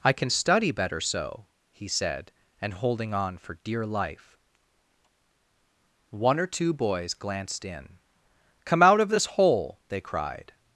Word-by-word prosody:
"I 135 - +6
can 130 - -3
study 180 - +4
better 95 -8 -3
so," - - -4 0.3
he - - -14
said, - - -3 0.3
and 100 0 -5
holding 115 +2 -3
on 95 -2 -3
for 85 -1 -14
dear 110 0 -4
life. 105 -3 -6 1.7
One 125 +8 +1
or 180 - 0
two 170 -2 -1
boys 95 - -2
glanced 95 -1 -7
in. - - -13 0.7
"Come 170 +1 +2
out 190 +4 +10
of 215 -2 +3
this 215 -1 +3
hole," 200 - +2
they - - -5
cried. - - -7
115 Hz, 145 wpm, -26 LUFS, -, 1.7 s, out